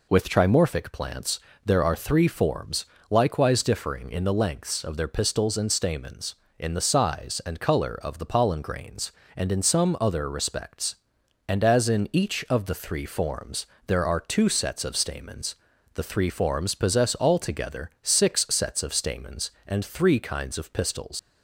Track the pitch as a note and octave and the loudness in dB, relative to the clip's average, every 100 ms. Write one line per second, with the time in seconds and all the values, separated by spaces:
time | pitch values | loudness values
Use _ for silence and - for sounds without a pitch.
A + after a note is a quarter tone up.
0 | _ F#2+ - - F#2 C3 E3+ - - - | _ 2 4 4 6 6 6 0 -6 -8
1 | C2+ C2 - - _ _ - F#2+ D#2 D#2+ | -8 -6 -6 -8 _ _ 2 4 4 0
2 | - D#3 E3+ - E2+ A#1 G#1+ - - - | 2 4 4 2 0 0 -6 -8 -8 -20
3 | _ G#2+ B2 - C3 B2+ - G#2+ F2+ B1+ | _ 4 4 4 4 4 2 0 -2 -8
4 | A#1+ D2 F#2+ G2+ G#2 C#2+ - - - D#2 | -6 -2 0 2 0 -2 -8 -6 -6 -4
5 | D#2+ - G#2 - A2 G#2 G#2+ - F#2+ D2+ | -4 0 0 0 0 0 -2 0 0 -2
6 | B1+ - - - _ _ D#2+ E2+ - C#3+ | -8 -10 -12 -12 _ _ -4 -2 2 2
7 | G2 D#2 - - - E2 - D3+ C2 A1+ | 2 -2 -8 -8 -6 -4 0 2 0 -6
8 | D2+ D2+ - A#2+ A#2 D#2 D2 - - G2 | -10 -8 -2 2 2 0 -6 -10 -12 -10
9 | - _ _ - F#2+ G2 - E3+ F3+ E3 | -10 _ _ -4 -2 2 2 4 2 2
10 | A2+ E2 C#2+ C#2+ - - - - - - | 0 0 -4 -4 -4 -6 -10 -8 -8 -8
11 | _ _ _ _ - G2 A2 A#2+ A2+ A2 | _ _ _ _ -4 2 6 6 4 0
12 | G#2 F3 G3+ - - B2 G2 E2+ - D2+ | 2 0 0 -4 0 -2 0 -8 -6 -6
13 | C#2 - D#2 C2+ - - - _ - F#2 | -6 -2 -2 -4 -8 -10 -12 _ 0 0
14 | E2+ E2+ - - G#3+ - C2+ - - - | 2 0 0 2 2 2 -2 -4 -6 -2
15 | - - - - - - _ _ _ - | -4 -6 -14 -10 -10 -10 _ _ _ -8
16 | - - F2+ - E2+ C#2 F#2+ - G2 A2 | -2 0 0 0 0 0 -2 0 0 2
17 | A#2+ - C#3 F3 - E2 C2 - E2 _ | 2 2 2 2 -2 -6 -6 -8 -12 _
18 | - - G3+ - - - - - C#2 - | 0 2 2 0 -2 -2 -2 -4 -4 -4
19 | - A#1+ C2+ C2 - _ - G2+ G2+ - | -4 -8 -10 -8 -10 _ -4 -4 -4 2
20 | F#3 B2+ - C#2+ D2 - - - F2 - | 4 4 0 -6 -6 -8 -6 -4 -4 -4
21 | - - _ _ | -10 -12 _ _